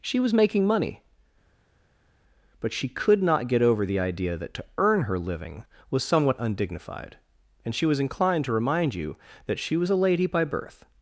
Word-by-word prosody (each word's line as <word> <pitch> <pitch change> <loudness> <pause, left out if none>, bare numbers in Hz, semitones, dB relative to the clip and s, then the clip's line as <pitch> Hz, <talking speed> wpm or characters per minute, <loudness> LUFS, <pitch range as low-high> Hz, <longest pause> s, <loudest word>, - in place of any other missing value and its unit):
She 255 - -1
was 250 -2 +1
making 210 -3 +4
money. 220 +2 0 1.6
But - - -3
she - - -3
could 210 -2 +3
not 155 -8 +2
get 120 -1 +2
over 115 -4 +4
the 100 0 -1
idea 90 -1 -2
that - - -10
to - - -9
earn 205 +1 +4
her 95 -8 -2
living 85 -1 -8 0.2
was 130 -1 0
somewhat 140 -1 +3
undignified, 100 -6 -6 0.5
and 115 - -5
she 145 +8 0
was 150 -3 +2
inclined 160 +2 0
to 125 - -3
remind 140 - 0
you 80 -3 -6 0.3
that - - -3
she 160 - -2
was 175 +3 0
a 190 -1 +3
lady 185 -1 +3
by 170 -2 +1
birth. 150 - -8
145 Hz, 185 wpm, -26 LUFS, -, 1.6 s, making